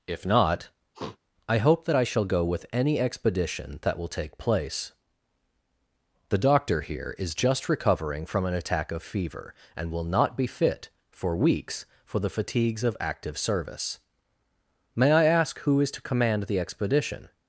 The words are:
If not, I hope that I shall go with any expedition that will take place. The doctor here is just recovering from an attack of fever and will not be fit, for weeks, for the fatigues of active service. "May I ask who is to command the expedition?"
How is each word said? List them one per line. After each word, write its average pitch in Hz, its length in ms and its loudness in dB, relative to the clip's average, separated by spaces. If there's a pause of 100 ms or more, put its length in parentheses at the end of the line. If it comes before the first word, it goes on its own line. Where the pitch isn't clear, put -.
If 85 180 -8
not, 92 440 4 (800)
I 120 100 2
hope 151 260 4
that 156 120 0
I 127 100 4
shall 117 200 0
go 92 200 2
with 87 280 -2
any 131 280 2
expedition 90 840 -2
that - 160 -2
will 85 100 -6
take - 300 -8
place. - 540 -2 (1400)
The 101 80 2
doctor 107 440 2
here 65 360 -8
is 90 160 -4
just 131 340 0
recovering 80 580 0
from 95 200 -2
an 90 80 -2
attack 85 380 -2
of 82 120 -6
fever - 500 -6 (220)
and 85 160 -6
will 85 140 -2
not 107 320 2
be 131 80 0
fit, - 440 -2 (200)
for 85 260 -2
weeks, 110 500 0 (200)
for - 140 -4
the 95 100 -2
fatigues 113 540 -2
of 117 180 0
active - 360 -6
service. - 600 -4 (960)
"May 131 160 4
I 160 140 6
ask 165 340 2
who 143 220 4
is 139 100 0
to - 180 -14
command 117 360 2
the 95 160 0
expedition?" - 720 -2 (180)